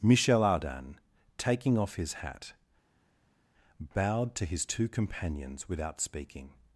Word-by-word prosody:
Michel 120 +1 +8
Ardan, 70 -9 0 0.4
taking 125 0 +2
off 100 -1 -1
his 85 -5 -3
hat, - - -10 1.3
bowed 105 +9 -1
to 100 - -2
his 85 -3 -2
two 115 - 0
companions 75 - -5
without 80 -3 -5
speaking. 70 -1 -6
95 Hz, 115 wpm, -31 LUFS, 75-115 Hz, 1.3 s, Michel